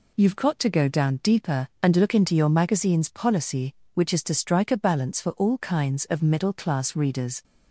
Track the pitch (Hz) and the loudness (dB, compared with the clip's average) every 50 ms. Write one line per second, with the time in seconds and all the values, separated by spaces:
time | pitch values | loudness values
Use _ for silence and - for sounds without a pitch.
0 | _ _ _ - 202 190 185 - - 277 320 _ - 226 - 160 143 139 - 151 | _ _ _ 2 2 2 2 2 -2 -2 -2 _ -4 0 2 2 0 2 0 0
1 | 139 135 135 131 - 214 226 220 - - 147 131 131 - _ _ - 180 170 180 | 0 0 -2 -2 0 0 0 2 0 -2 -4 -4 -4 -8 _ _ 2 2 4 4
2 | 202 202 - 220 190 - 175 156 151 151 151 165 175 170 220 180 - 196 175 160 | 2 4 4 2 2 2 2 2 4 4 4 2 2 2 0 -2 0 0 0 0
3 | 160 - _ - - 240 220 170 - - - 131 127 139 - - - _ _ 175 | 0 -4 _ -4 -2 0 0 0 -2 -4 -6 -6 -6 -6 -10 -14 -20 _ _ -2
4 | 175 - 185 160 - - 156 - - - 175 175 208 - 262 208 - 190 165 143 | 0 0 -2 -4 -2 -2 -4 -4 -2 0 0 0 2 0 -2 0 0 0 0 0
5 | 127 127 - - - 175 - - 202 214 254 254 - - 180 156 143 135 135 139 | -2 -4 -6 -6 -6 -6 -4 -2 0 0 0 -2 -4 -2 -2 0 0 0 -2 -4
6 | - - 170 151 160 156 156 156 190 196 196 - - 170 143 131 135 - - 156 | -2 -4 -2 0 2 0 2 2 0 -4 -4 -4 -4 -2 -2 -2 -4 -4 -4 -2
7 | 147 139 127 131 127 123 123 - _ _ _ _ _ _ | -2 -2 -2 -4 -6 -6 -8 -12 _ _ _ _ _ _